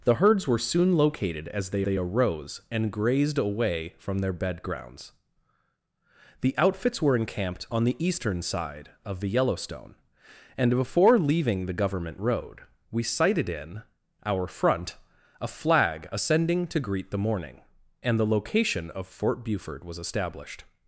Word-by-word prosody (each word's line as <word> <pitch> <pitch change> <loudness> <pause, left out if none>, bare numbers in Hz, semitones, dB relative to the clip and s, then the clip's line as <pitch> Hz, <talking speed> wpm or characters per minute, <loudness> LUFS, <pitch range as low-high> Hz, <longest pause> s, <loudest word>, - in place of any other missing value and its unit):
The 120 - +5
herds 200 - +5
were 120 -3 +3
soon 175 +9 +3
located 100 - +1
as 95 0 -4
they 100 0 -1
they 95 0 0
arose 90 - -1
and 110 -2 -1
grazed 135 +8 +1
away 100 -6 -1
from 100 -1 -4
their 95 -1 -1
bed 90 0 -4
grounds. 60 +1 -9 1.3
The 130 +1 +1
outfits 190 +6 +2
were 140 -4 +5
encamped 100 -5 -3
on 115 0 +1
the 125 +2 +2
eastern 145 - -1
side 75 -2 -5
of 100 -1 -7
the 100 - -2
Yellowstone; 125 +3 -1 0.6
and 125 -1 +3
before 175 - +6
leaving 145 - +1
the 90 0 -5
government 95 -5 -2
road, - - -2 0.3
we 115 +1 0
sighted 115 - +2
in 80 +9 -8 0.4
our 95 -3 -1
front 95 - 0 0.4
a - - -3
flag 80 -1 +2
ascending 165 - +2
to 160 - -1
greet 100 -7 -4
the 100 - -3
morning, 100 -6 -3 0.4
and 115 -2 +2
the 110 0 +3
location 105 - +1
of 95 -1 -8
Fort 115 +3 -2
Buford 105 -6 -6
was 85 -1 -10
established. 85 0 -6
105 Hz, 150 wpm, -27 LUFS, 95-130 Hz, 1.3 s, before